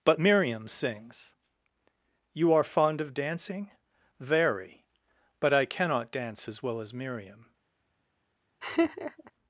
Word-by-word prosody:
But 160 Hz, -1 st, +5 dB
Miriam 160 Hz, -, +3 dB
sings." 115 Hz, +1 st, -5 dB, 1.0 s
"You 165 Hz, +1 st, +4 dB
are 155 Hz, -1 st, +6 dB
fond 155 Hz, +1 st, +2 dB
of 150 Hz, -3 st, -7 dB
dancing?" 170 Hz, +8 st, -4 dB, 0.4 s
"Very; 135 Hz, -, 0 dB, 0.6 s
but 145 Hz, -1 st, +3 dB
I 140 Hz, -1 st, +6 dB
cannot 120 Hz, -9 st, -2 dB
dance 120 Hz, -5 st, -6 dB
as 110 Hz, +1 st, -11 dB
well 120 Hz, -3 st, -4 dB
as 110 Hz, 0 st, -11 dB
Miriam." 115 Hz, -4 st, -10 dB
135 Hz, 105 wpm, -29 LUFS, 115-160 Hz, 1.0 s, are